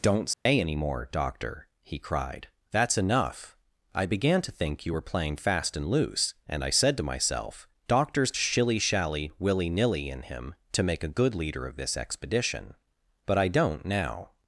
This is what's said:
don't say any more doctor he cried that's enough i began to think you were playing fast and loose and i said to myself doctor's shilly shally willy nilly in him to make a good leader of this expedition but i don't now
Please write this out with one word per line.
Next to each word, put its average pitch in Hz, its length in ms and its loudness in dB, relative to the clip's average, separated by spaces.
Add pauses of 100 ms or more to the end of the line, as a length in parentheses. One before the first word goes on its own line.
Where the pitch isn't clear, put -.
don't 104 280 2
say 135 300 2
any 80 160 0
more 71 360 -2
doctor 65 560 -4 (160)
he 73 160 -8
cried 67 480 -4 (240)
that's 113 260 2
enough 101 580 0 (380)
i 95 140 0
began 135 340 4
to - 100 -8
think 76 320 -2
you 82 120 -2
were 80 80 -2
playing 78 340 -2
fast 87 400 0
and 76 140 -2
loose - 460 0 (120)
and 73 160 -2
i 67 60 -2
said 135 280 2
to 80 60 -4
myself - 640 -4 (180)
doctor's 131 500 2
shilly 120 420 2
shally 78 600 0
willy 95 300 2
nilly 85 400 0
in 65 140 -8
him 64 320 -10 (180)
to 98 100 2
make 87 200 0
a 78 60 -4
good 123 260 2
leader 76 320 -4
of 65 100 -10
this 65 180 -6
expedition - 800 -4 (540)
but 98 100 2
i 95 120 4
don't 90 360 2
now 92 460 -2 (160)